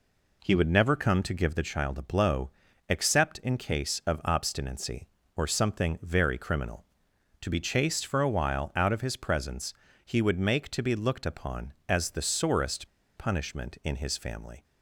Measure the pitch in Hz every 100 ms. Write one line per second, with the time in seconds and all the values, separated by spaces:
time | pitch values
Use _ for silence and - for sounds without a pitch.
0 | _ _ _ _ - 90 80 92 113 151
1 | 110 92 - 92 82 80 78 78 71 67
2 | 67 92 104 67 65 _ _ _ - 85
3 | - 147 156 - 127 127 - 76 67 -
4 | - 78 - 80 - - 67 62 - 60
5 | - _ _ - 78 - 107 - 85 80
6 | 85 90 80 64 - 78 58 55 _ _
7 | _ _ _ _ - 85 - 123 151 -
8 | - 135 143 98 71 69 73 87 92 110
9 | 127 - - 78 71 64 - - _ _
10 | - 117 104 90 98 135 - - 123 110
11 | 113 - - - 69 60 64 - - 90
12 | 82 - - - 165 107 65 - - _
13 | _ - - 90 - 73 62 - 78 67
14 | 69 - 64 57 58 58 _ _